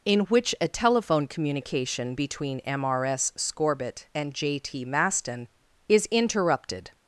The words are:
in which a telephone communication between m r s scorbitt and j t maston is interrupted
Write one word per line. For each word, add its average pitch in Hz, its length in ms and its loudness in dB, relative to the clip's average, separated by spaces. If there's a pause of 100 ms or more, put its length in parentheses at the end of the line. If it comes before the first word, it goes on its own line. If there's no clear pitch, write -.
in 208 180 4
which 233 380 2
a - 80 0
telephone 214 600 2
communication 139 880 -2
between 139 480 -4
m 139 240 -4
r 131 200 0
s 131 300 -2
scorbitt 139 800 -4
and 147 180 -4
j 147 240 -2
t 135 280 -8
maston 127 640 -2 (400)
is 208 240 6
interrupted 185 800 0 (160)